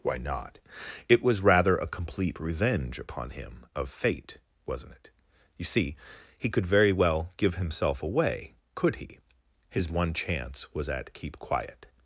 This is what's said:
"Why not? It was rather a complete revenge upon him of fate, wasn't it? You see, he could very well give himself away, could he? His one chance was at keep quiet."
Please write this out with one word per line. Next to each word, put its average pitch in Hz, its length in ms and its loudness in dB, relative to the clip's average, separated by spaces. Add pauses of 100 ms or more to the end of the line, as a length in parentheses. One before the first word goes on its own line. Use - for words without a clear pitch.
"Why 65 140 -2
not? 67 420 -6 (480)
It 117 140 8
was 117 200 4
rather 92 360 6
a - 100 -4
complete 87 520 -4
revenge 80 600 -2
upon 60 320 -8
him 57 340 -14 (100)
of 69 140 -2
fate, - 500 -4 (260)
wasn't - 280 -8
it? - 180 -20 (460)
You 90 80 -6
see, 73 300 0 (420)
he 127 120 -2
could 107 160 2
very 101 260 6
well 87 460 2
give 95 180 2
himself 80 460 -2
away, 117 540 -2 (180)
could - 220 0
he? - 240 -14 (500)
His 90 200 0
one 85 240 0
chance 64 600 -6
was 76 160 -4
at 67 240 -6
keep - 240 -12
quiet." - 480 -6 (200)